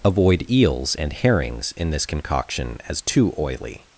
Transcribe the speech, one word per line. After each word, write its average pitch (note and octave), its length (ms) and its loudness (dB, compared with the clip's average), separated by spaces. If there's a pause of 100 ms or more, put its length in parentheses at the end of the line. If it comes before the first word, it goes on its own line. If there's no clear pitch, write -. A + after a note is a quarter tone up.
Avoid F#2 460 4
eels D#2 460 2
and D2+ 160 -4
herrings C2 640 -2
in E2 140 -2
this D2+ 160 -2
concoction C#2 720 -4 (100)
as - 140 -6
too A#2+ 360 2
oily. C2 480 -6 (120)